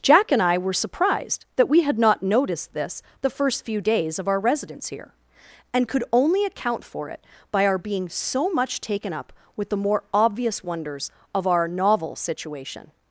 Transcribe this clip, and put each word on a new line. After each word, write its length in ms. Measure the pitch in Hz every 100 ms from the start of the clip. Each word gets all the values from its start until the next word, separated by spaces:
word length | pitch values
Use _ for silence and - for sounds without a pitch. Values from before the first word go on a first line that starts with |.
Jack 300 | - 320 427
and 100 | 247
I 160 | 175 180
were 160 | 185
surprised 720 | 180 190 - 381 208 - - - -
that 120 | 247
we 140 | 311
had 160 | 294 220
not 240 | 220 -
noticed 500 | 190 214 269 165 -
this 280 | 156 147 - _ _
the 80 | 262
first 340 | - 277 -
few 180 | - 214
days 360 | 202 220 160 160
of 100 | 180
our 120 | 196
residence 480 | 214 285 - 151 -
here, 260 | 139 - _ _ _ - - _
and 140 | 247 247
could 160 | 269 240
only 320 | 240 294 381
account 400 | 403 - 247 233
for 260 | - 147 147
it 160 | - _ - _
by 140 | 196
our 120 | 202 190
being 320 | 208 196 180
so 400 | - - 254 349
much 320 | 330 254 -
taken 320 | - 208 196
up 180 | 156 - - _
with 140 | - 202
the 80 | 202
more 260 | 202 208 _
obvious 500 | 202 226 208 240 -
wonders 480 | 175 170 151 143 - _ _
of 100 | 196
our 220 | 180 175 170
novel 480 | 180 196 214 160
situation. 760 | - - 160 160 147 135 - - _ _